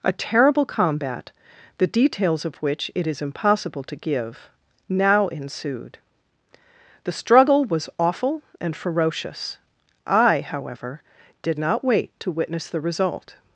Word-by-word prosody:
A 190 - +2
terrible 270 +9 +4
combat, 150 - -2 0.5
the 185 - +4
details 195 - +1
of 165 -4 -6
which 145 -1 -3
it 180 - -1
is 155 -3 -4
impossible 165 0 0
to 150 - -10
give, 130 -6 -5 0.4
now 195 +2 +4
ensued. 140 -4 -8 1.0
The 180 - -3
struggle 265 - +6
was 165 -9 -2
awful 255 - 0 0.2
and 170 -3 -4
ferocious, 165 -2 -3 0.5
I, - - +5
however, 125 +5 -9 0.4
did 165 -2 -1
not 165 +12 -1
wait 245 -4 +1
to 185 - -3
witness 165 0 -4
the 165 - -4
result. 170 +3 -3
170 Hz, 130 wpm, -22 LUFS, 150-205 Hz, 1.0 s, struggle